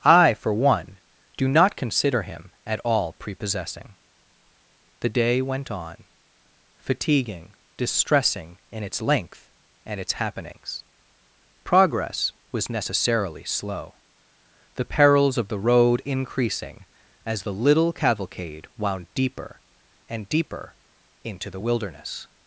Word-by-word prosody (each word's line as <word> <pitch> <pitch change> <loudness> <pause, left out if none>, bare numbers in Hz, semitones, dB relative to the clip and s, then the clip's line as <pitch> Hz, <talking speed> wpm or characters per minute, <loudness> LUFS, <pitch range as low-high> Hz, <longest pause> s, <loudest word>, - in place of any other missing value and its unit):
"I, 170 -5 +9
for 110 0 -2
one, 120 -4 +2 0.4
do 135 - +1
not 165 +9 +6
consider 125 -1 +1
him - - -13
at 110 0 -3
all 110 -8 0
prepossessing." 100 -2 -6 1.0
The - - -1
day 120 +2 +2
went 135 +1 -4
on, 85 -6 -9 0.7
fatiguing, 120 - -1 0.2
distressing 85 +3 +2
in 110 - -8
its 100 - -4
length - - -1 0.4
and - - -7
its - - -1
happenings. - - -7 0.8
Progress - - +3 0.2
was - - -2
necessarily 100 -9 0
slow, - - -5 0.7
the - - -3
perils 140 -2 +5
of 115 -4 -1
the 105 - -4
road 120 +2 +5
increasing 130 -3 -3 0.4
as 110 -3 -4
the 100 0 -5
little 145 - +4
cavalcade 90 - -2
wound 95 -5 -3
deeper 130 0 -4 0.5
and 110 -3 -8
deeper 160 +1 -3 0.5
into 100 -2 -7
the 95 - -9
wilderness. 110 -7 -4
115 Hz, 115 wpm, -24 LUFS, 100-130 Hz, 1.0 s, I